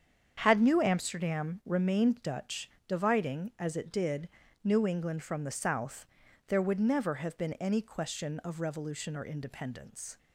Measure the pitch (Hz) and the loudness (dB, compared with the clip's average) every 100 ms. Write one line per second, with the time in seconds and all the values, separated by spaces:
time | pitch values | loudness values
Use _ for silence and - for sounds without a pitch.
0 | _ _ _ - 214 214 233 330 196 180 | _ _ _ 2 6 8 8 6 4 2
1 | - 175 170 160 151 180 - 180 185 190 | 0 -4 -2 -2 -4 -6 -2 2 4 4
2 | 233 240 - 131 - - - _ - 180 | 4 2 -4 -6 -6 -10 -10 _ -6 0
3 | 208 233 160 147 190 _ 170 160 165 208 | 2 2 0 -4 -8 _ -4 -4 -4 -2
4 | 170 143 170 _ _ _ 202 214 208 175 | -2 -2 -8 _ _ _ 2 2 2 0
5 | 165 160 - 156 143 - 185 135 123 - | -2 -4 -4 -4 -4 -4 -2 -2 -4 -10
6 | - _ - _ _ 196 190 196 220 285 | -20 _ -20 _ _ 2 2 2 2 2
7 | 190 139 165 - 165 - 190 214 220 - | 0 -2 -4 -4 -6 -2 -2 -2 -2 -6
8 | 156 - 147 156 170 160 160 151 151 147 | -6 -4 -6 -6 -8 -4 -4 -4 -8 -6
9 | - 147 - 151 139 - 131 120 67 - | -6 -8 -6 -8 -8 -8 -8 -8 -14 -14
10 | - - _ | -14 -14 _